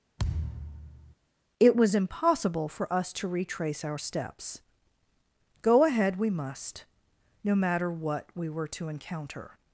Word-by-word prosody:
It 240 +1 +9
was 225 -3 +5
impossible 200 - +1
for 155 - -6
us 180 0 -1
to 195 - -4
retrace 170 -4 -4
our 150 -1 -5
steps. - - -7 1.0
Go 235 +5 +8
ahead 215 -11 +3
we 220 +2 +1
must, 140 -8 -6 0.6
no 205 -1 +2
matter 175 -2 +1
what 155 -3 -4
we 170 -2 -5
were 155 0 -5
to 165 +2 -7
encounter. 150 0 -10
180 Hz, 125 wpm, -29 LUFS, 155-205 Hz, 1.0 s, It